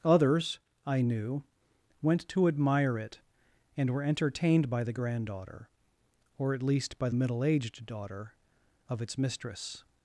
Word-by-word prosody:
Others, 165 0 +5 0.3
I 135 -2 +1
knew, 120 +3 -1 0.6
went 160 +3 +2
to 185 -2 +4
admire 140 -5 +3
it, 110 0 -10 0.6
and 135 -3 +1
were 135 +3 -1
entertained 150 +1 +3
by 120 -1 0
the 120 0 -4
granddaughter, 110 -3 -6 0.7
or 135 0 +1
at 130 - -7
least 140 -1 0
by 130 -3 0
middle 125 0 +1
aged 130 -6 0
daughter, 105 0 -10 0.6
of 120 -2 -4
its 115 +3 -6
mistress. 135 -2 -5
130 Hz, 135 wpm, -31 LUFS, 115-145 Hz, 0.7 s, Others